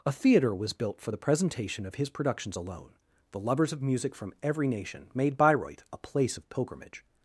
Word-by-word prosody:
A 140 - +1
theater 155 - +6
was 105 +3 -3
built 100 - -5
for 115 - -6
the 105 - -4
presentation 140 - 0
of 95 - -11
his 145 0 -2
productions 135 - -3
alone; 90 -3 -10 0.4
the 100 - -7
lovers 135 +9 +2
of 150 -4 -7
music 130 0 0
from 100 -3 -10
every 150 -1 +1
nation 105 -7 -5
made 135 +1 +1
Bayreuth 150 +1 +5
a - - -11
place - - -1
of - - -17
pilgrimage. - - -7
130 Hz, 200 wpm, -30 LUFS, 105-145 Hz, 0.4 s, theater